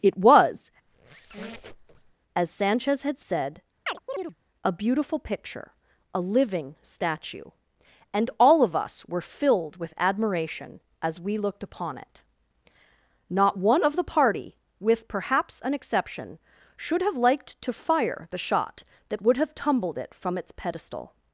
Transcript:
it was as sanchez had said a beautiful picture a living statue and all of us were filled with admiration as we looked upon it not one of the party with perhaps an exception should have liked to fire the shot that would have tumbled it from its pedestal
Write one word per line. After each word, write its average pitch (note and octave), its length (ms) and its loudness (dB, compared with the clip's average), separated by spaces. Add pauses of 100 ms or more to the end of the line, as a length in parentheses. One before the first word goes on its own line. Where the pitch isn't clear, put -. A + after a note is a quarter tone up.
it G3 160 4
was F#3+ 540 6 (1600)
as F3 160 0
sanchez A#3+ 520 0
had C#4 160 -4
said D3+ 420 -4 (1040)
a F#3+ 80 0
beautiful B3+ 480 -2
picture - 540 -10 (400)
a F#3+ 80 -2
living F#3 600 0
statue - 640 -8 (680)
and G#3+ 280 0
all D4 240 8
of E3+ 120 2
us - 320 -4
were F3 140 -2
filled F#3 560 0
with E3+ 220 -8
admiration F#3+ 800 -2 (240)
as E3 160 -4
we G3+ 180 -4
looked G3+ 260 -4
upon D#3 360 -8
it - 240 -20 (1040)
not G3 300 2
one A3+ 260 4
of D4 140 2
the E4+ 80 0
party F3 500 2 (240)
with A3+ 300 0
perhaps - 560 -2
an C#4 100 -2
exception E3+ 640 -4 (380)
should E4+ 240 -2
have F#4 160 0
liked B3 460 0
to B3 100 -4
fire B3 580 -2
the F3+ 80 -8
shot - 460 -4 (240)
that G#3+ 140 -6
would A#3 160 4
have - 180 -2
tumbled G#3 420 -2
it - 160 -10
from F3+ 240 -4
its - 140 -10
pedestal - 600 -10 (180)